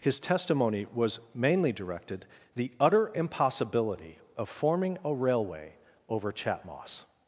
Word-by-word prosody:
His 140 Hz, 0 st, +2 dB
testimony 140 Hz, -, +1 dB
was 115 Hz, -1 st, 0 dB, 0.2 s
mainly 150 Hz, +5 st, +4 dB
directed 95 Hz, -1 st, -8 dB, 0.3 s
the 125 Hz, +1 st, -3 dB
utter 210 Hz, +10 st, +6 dB
impossibility 115 Hz, -, 0 dB, 0.2 s
of -, -, -5 dB
forming 180 Hz, +5 st, +1 dB
a 150 Hz, -, +1 dB
railway 110 Hz, -, -1 dB, 0.3 s
over 105 Hz, -2 st, -2 dB
Chat -, -, -4 dB
Moss. -, -, -9 dB
125 Hz, 125 wpm, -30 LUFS, 105-155 Hz, 0.3 s, utter